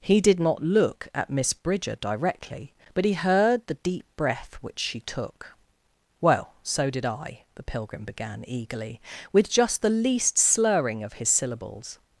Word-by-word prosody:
He 200 +1 +5
did 200 -3 +5
not 160 -3 0
look 190 +7 +1
at - - -4
Miss 135 -2 +1
Bridger 185 +3 -3
directly, 105 +1 -5 0.2
but 185 - 0
he 210 - +3
heard 200 +6 +3
the - - -5
deep 180 -1 -5
breath - - -3
which - - -12
she - - -3
took. - - -10 0.6
"Well, - - +2
so 140 -2 -1
did 130 -1 -5
I," 115 -3 -7
the - - -16
Pilgrim 110 -2 -9
began 105 +1 -10
eagerly, 115 -2 -9 0.3
with 200 +2 +5
just 240 -1 +3
the 215 - +3
least 240 +3 +2
slurring 160 - +4
of 105 +2 -11
his 115 -1 -2
syllables. 120 -4 -1
160 Hz, 160 wpm, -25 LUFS, -, 0.6 s, He